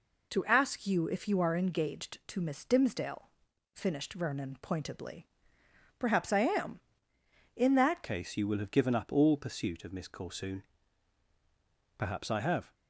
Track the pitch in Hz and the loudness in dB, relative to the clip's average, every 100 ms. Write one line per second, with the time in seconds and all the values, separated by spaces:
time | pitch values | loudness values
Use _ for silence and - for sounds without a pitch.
0 | _ _ _ - - 240 269 - 196 185 | _ _ _ -4 4 4 4 -4 -2 0
1 | 160 190 - 196 170 165 185 170 156 160 | 0 -4 -2 0 2 0 0 0 -4 -4
2 | - - - 202 165 143 - 254 269 - | -12 -14 -10 -6 -6 -6 2 4 4 0
3 | 135 139 _ _ _ _ _ - 196 143 | -6 -8 _ _ _ _ _ -4 -4 -4
4 | - 180 170 139 135 135 - 165 143 135 | -8 -4 -4 -4 -6 -10 -6 -4 -4 -10
5 | - 170 - _ _ _ _ _ _ _ | -10 -12 -18 _ _ _ _ _ _ _
6 | 240 202 - 202 262 415 - - _ _ | 2 2 4 2 4 0 -4 -12 _ _
7 | _ _ _ _ _ - 254 269 269 349 | _ _ _ _ _ 0 4 6 4 2
8 | - 95 - - 104 104 104 139 127 120 | -4 -4 -4 -2 0 0 2 2 4 0
9 | - 143 151 143 113 - 104 82 87 92 | 2 4 6 4 -2 -4 -4 -4 -8 -10
10 | - - 90 - 95 95 - _ _ _ | -10 -10 -10 -6 -6 -6 -10 _ _ _
11 | _ _ _ _ _ _ _ _ _ - | _ _ _ _ _ _ _ _ _ -6
12 | 98 95 - 110 139 151 - _ | -6 -4 -4 -2 0 -2 -4 _